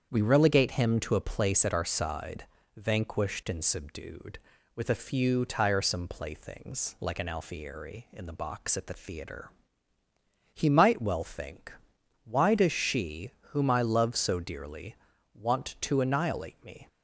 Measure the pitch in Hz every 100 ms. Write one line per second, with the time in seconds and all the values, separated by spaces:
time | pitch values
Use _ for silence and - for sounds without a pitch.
0 | _ 117 104 143 156 143 123 - 117 113
1 | - 104 - - 101 98 101 87 85 -
2 | 78 78 82 85 - _ _ - 104 110
3 | 110 - 101 - - 82 - 92 73 -
4 | 85 82 - - _ _ _ - 117 117
5 | - 135 127 127 123 - 104 98 - 90
6 | 87 - 80 76 - - - 131 - -
7 | 87 85 85 82 - 80 73 76 78 101
8 | - - 85 82 78 - - - - 78
9 | - 80 - - - _ _ _ _ _
10 | _ _ _ _ _ - 156 143 208 -
11 | 104 82 - - 71 80 - - _ _
12 | _ _ - 120 180 214 185 - - 135
13 | 82 78 101 _ - 143 139 123 117 113
14 | 117 - - 90 85 73 71 78 87 -
15 | _ _ _ - 107 131 - - - 139
16 | 131 139 165 - 85 - 113 - - _